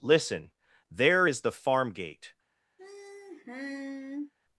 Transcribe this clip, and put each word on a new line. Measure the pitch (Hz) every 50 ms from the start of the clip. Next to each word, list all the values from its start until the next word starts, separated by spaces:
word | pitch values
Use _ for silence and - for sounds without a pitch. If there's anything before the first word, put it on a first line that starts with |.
| -
"Listen, | 123 156 160 - - 107 82 76 - _ _ _ _ _ _ _ _
there | 80 92 127 156 180 185 180
is | 165 131 -
the | - 117
farm | - - - 139 131 131 131 117
gate." | 92 101 90 78 73 _ - - _ _ _ _ _ _ _ _ _ _ 370 392 403 403 403 403 403 403 403 392 339 302 - 240 240 262 277 277 277 277 277 269 277 269 269 269 277 285 294 285 _ _ _ _ _